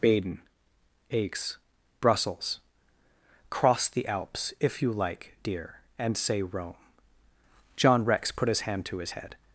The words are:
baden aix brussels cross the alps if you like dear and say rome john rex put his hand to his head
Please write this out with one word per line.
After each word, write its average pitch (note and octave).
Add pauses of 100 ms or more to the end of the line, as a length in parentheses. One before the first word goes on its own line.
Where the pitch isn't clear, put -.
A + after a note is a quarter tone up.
baden G2+ (680)
aix - (420)
brussels - (920)
cross -
the -
alps -
if -
you B2
like F#2+
dear E2+ (160)
and A2+
say G#2
rome F2+ (1000)
john B2
rex A2
put -
his G#2+
hand G2
to F#2+
his E2+
head - (180)